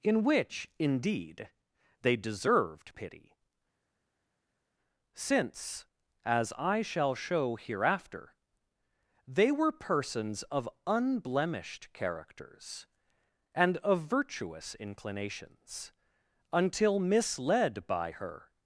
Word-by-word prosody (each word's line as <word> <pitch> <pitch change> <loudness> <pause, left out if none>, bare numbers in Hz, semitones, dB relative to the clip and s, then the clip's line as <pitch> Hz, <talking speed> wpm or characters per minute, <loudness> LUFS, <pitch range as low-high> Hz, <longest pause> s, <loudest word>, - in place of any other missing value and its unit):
In 215 +1 +4
which, 290 +2 +2
indeed, 135 - -1 0.5
they 125 -1 +5
deserved 110 -3 +1
pity, - - -15 1.8
since, - - -1 0.4
as 120 -2 +2
I 190 +10 +1
shall 150 -10 0
show 130 -5 -1
hereafter, - - -2 0.9
they 200 - +5
were 310 +1 +3
persons 110 - -2
of 140 -4 -3 0.2
unblemished 195 - -1
characters, - - -8 0.7
and 180 +1 +5
of 195 -1 +3
virtuous 160 - -3
inclinations, 100 -1 -9 0.6
until 200 +4 +3
misled 190 - +2
by 85 -1 -2
her. - - -11
155 Hz, 85 wpm, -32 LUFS, -, 1.8 s, they